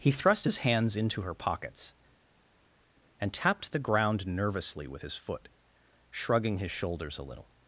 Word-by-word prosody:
He 140 - +6
thrust 190 +10 +5
his 210 - +4
hands 115 -4 +3
into 110 0 0
her 85 -3 -6
pockets, - - -4 1.3
and 100 0 -3
tapped 195 +3 +2
the 155 - +1
ground 110 -6 +2
nervously 95 0 0
with - - -12
his - - -6
foot, - - -8 0.6
shrugging 110 - +1
his 95 -3 -4
shoulders 80 -5 -4
a 70 - -9
little. - - -15
105 Hz, 155 wpm, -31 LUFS, 95-120 Hz, 1.3 s, He